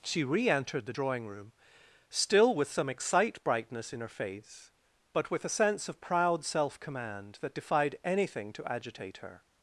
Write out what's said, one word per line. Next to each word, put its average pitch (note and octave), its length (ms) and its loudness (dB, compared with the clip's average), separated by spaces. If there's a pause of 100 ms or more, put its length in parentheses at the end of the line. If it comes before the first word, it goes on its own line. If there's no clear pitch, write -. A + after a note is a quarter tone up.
She E3 200 -2
re E3 260 2
entered C#3 360 0
the B2 80 -8
drawing B2 360 -2
room G2+ 260 -12 (580)
still A3 440 6
with C#3+ 160 0
some D3 180 0
excite F#3 560 2
brightness A#2 480 0
in B2 80 -8
her A2+ 80 -6
face, - 600 -8 (420)
but - 180 0
with E3+ 140 -2
a - 40 -4
sense G#3 400 2
of - 120 -12
proud F3 440 2
self D3 360 0
command G#2+ 600 -10
that C#3+ 140 -6
defied D3 480 0
anything F3 520 -2
to - 160 -12
agitate A2 480 -8
her. F#2+ 240 -14 (200)